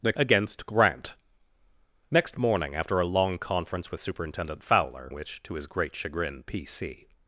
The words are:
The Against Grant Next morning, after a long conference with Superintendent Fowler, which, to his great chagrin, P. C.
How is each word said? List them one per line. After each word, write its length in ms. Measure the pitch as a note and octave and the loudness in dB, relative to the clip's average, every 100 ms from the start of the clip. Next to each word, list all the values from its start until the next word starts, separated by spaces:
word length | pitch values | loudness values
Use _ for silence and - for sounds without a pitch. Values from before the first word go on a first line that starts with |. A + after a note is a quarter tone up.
The 100 | A2+ | 0
Against 500 | A2 C3 G#2 G2+ - - | 2 6 6 4 -6 -2
Grant 480 | G#2+ G#2 - - - _ _ _ _ _ _ _ _ _ | 6 6 4 -12 -16 _ _ _ _ _ _ _ _ _
Next 240 | C3 C3 - | 2 2 -2
morning, 400 | A#2+ G2 D2 C#2+ | 2 2 0 -4
after 240 | E2+ F#2 | 0 2
a 40 | |
long 320 | F2 F#2+ F#2+ F2+ | 4 2 2 0
conference 520 | - F2+ F2 F2+ - | -2 -2 -2 -6 -6
with 80 | F2 | -6
Superintendent 680 | - - D#2+ E2 D#2 D2+ | -6 -6 -6 -6 -6 -8
Fowler, 460 | - A2 C#2+ B1+ C2 | 4 4 4 -6 -12
which, 320 | D2 D#2 - | -10 -10 -14
to 100 | - | -10
his 140 | E2 D2 | -10 -6
great 280 | - D#2+ | -4 -4
chagrin, 460 | - E2 D#2+ D#2+ C#2 - | -4 -6 -4 -4 -6 -8
P. 180 | G2 | -8
C. 440 | C#2 - E2 B1 _ _ | -6 -6 -6 -10 _ _